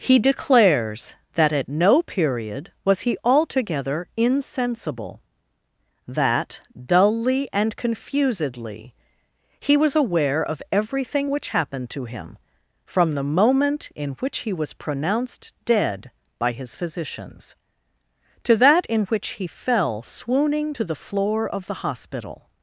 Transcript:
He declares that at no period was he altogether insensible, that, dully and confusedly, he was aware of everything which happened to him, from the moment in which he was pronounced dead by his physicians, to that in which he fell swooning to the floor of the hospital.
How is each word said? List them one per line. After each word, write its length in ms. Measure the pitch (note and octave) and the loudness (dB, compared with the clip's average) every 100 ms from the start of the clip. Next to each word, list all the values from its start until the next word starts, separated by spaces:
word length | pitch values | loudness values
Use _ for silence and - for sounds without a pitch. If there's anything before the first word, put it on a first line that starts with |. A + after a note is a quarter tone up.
He 140 | - C4 | 6 6
declares 960 | B3 C4+ - B3 G3+ C#3 A2+ G#2+ - - _ | 6 0 4 6 8 4 -2 -8 -12 -14 _
that 180 | - D3+ | 0 2
at 160 | D3 - | 2 -2
no 320 | D3+ F3+ C#4+ | 2 4 4
period 720 | - - D3+ B2 G#2+ A2 F3 _ | 2 -2 0 0 -4 -8 -10 _
was 180 | - G3 | 0 2
he 180 | A#3+ A3 | 0 0
altogether 840 | A#3+ C#4 D#4+ C4+ A3 D3+ C3+ D3+ F3 - | 2 2 2 -2 -2 -4 -2 -4 -6 0
insensible, 1040 | A#3 C4+ C4+ - B3 A#3 - A#2+ G2 - _ _ _ _ _ _ _ _ - | 0 0 -2 -4 -4 -2 -6 -6 -10 -12 _ _ _ _ _ _ _ _ -8
that, 520 | B2+ C3 B2 - - _ - B2 | 0 2 2 -2 -12 _ -18 2
dully 600 | F3+ G#3 A3+ A#3 C4 C#4 | 4 4 2 0 -2 -2
and 220 | G3+ A3 | 0 -2
confusedly, 1200 | - A#3 A3+ - C#4 C#4 G#3 D3 A#2+ A2+ G2+ B2 _ _ _ _ _ _ _ | -2 -4 -4 -4 0 0 0 -4 -4 -10 -10 -14 _ _ _ _ _ _ _
he 180 | - C#4+ | 2 4
was 180 | D4+ | 4
aware 480 | D#4 A#3 E3+ C#3+ D3 | 2 2 2 2 0
of 200 | - D3+ - | -2 -6 -2
everything 600 | G3 G#3+ C4+ C4 C#4+ C#4+ | -2 0 -4 -2 -2 -2
which 200 | C#4+ - | -4 -2
happened 400 | G3 D3+ C3+ B2 | -2 -2 -6 -6
to 160 | C#3+ A#2+ | -8 -8
him, 320 | A#2 D#2+ G#2+ _ _ _ _ _ | -8 -10 -14 _ _ _ _ _
from 260 | - E3 | 2 2
the 160 | D3 C#3 | 2 0
moment 600 | D#3+ A3+ C4+ C#4+ D4 - | 2 4 4 0 -2 -8
in 180 | - C#3+ C3+ | -8 -8 -4
which 260 | C4+ - A3+ | -6 -4 -6
he 60 | |
was 180 | F3 D3+ | -4 -4
pronounced 800 | - - C#3 D#3 A3+ B3+ - - _ - | -6 -6 -2 -2 -2 -4 -8 -14 _ 0
dead 460 | A3+ C3+ G2 A#2 _ _ _ | 2 2 -4 -10 _ _ _
by 140 | A#2+ | -2
his 220 | A#2 B2+ | -2 -10
physicians, 840 | - E3+ F3+ D#3 - F#2+ - - - _ _ _ _ _ _ _ _ | -6 -6 -6 -8 -8 -12 -12 -14 -14 _ _ _ _ _ _ _ _
to 100 | - | 2
that 300 | A3 C4 E4 - | 6 6 6 2
in 160 | A3 G3+ | -2 0
which 340 | G#3 - - | -2 -4 -8
he 60 | F#3 | -8
fell 560 | - - A#3 C#3+ A2 | -6 0 2 2 -2
swooning 720 | - - - C4 D4 D4+ D4+ | -6 -6 -2 0 0 -2 -4
to 120 | C#4+ | -4
the 120 | E3+ D#3 | -4 -4
floor 520 | - G3+ G3+ G#3+ A3 | -4 -2 0 0 -2
of 200 | G3 F#3 | -4 -6
the 180 | F#3+ E3 | -4 -4
hospital. 640 | B2 - B2+ G#2 - _ _ | -4 -8 -8 -8 -14 _ _